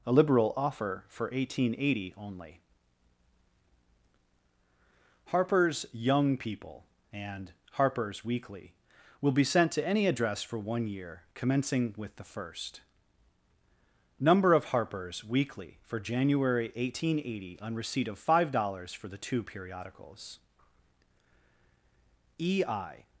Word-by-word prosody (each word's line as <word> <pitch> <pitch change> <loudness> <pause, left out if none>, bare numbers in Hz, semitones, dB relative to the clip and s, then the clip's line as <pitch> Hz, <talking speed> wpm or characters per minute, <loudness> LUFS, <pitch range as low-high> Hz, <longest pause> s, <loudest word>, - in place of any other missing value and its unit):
A 120 - -3
LIBERAL 130 -5 +6
OFFER 110 -9 -3
FOR 110 +4 -5
eighteen 130 -2 0
eighty 130 -10 0
ONLY. 95 -7 -14 2.6
HARPER'S 180 -2 +3
YOUNG 135 +3 +3
PEOPLE 110 -6 -10 0.3
and 100 -2 -10 0.2
HARPER'S 120 -7 0
WEEKLY 120 -4 -6 0.5
will 140 0 +4
be 140 +1 +5
sent 165 +5 +5
to 150 +1 -1
any 200 +1 +3
address 115 - 0
for 115 - -6
one 115 +2 -3
year, 90 -4 -10
commencing 130 -2 +1
with 105 -2 -10
the - - -15
first - - -10 1.4
Number 175 +4 +7
of 150 - +3
HARPER'S 100 -7 -3
WEEKLY 135 +6 -2
for 115 - -5
January, 125 +1 +1
eighteen 130 +6 -1
eighty, 105 -10 -9
on 110 +2 -6
receipt 115 +2 -2
of 105 -3 -8
five 165 - +4
dollars 95 -7 -2
for 110 - -11
the 100 0 -13
two 120 +2 -3
Periodicals. 95 - -13 2.0
E 185 +3 +2
I - - -6
120 Hz, 115 wpm, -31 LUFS, 100-140 Hz, 2.6 s, Number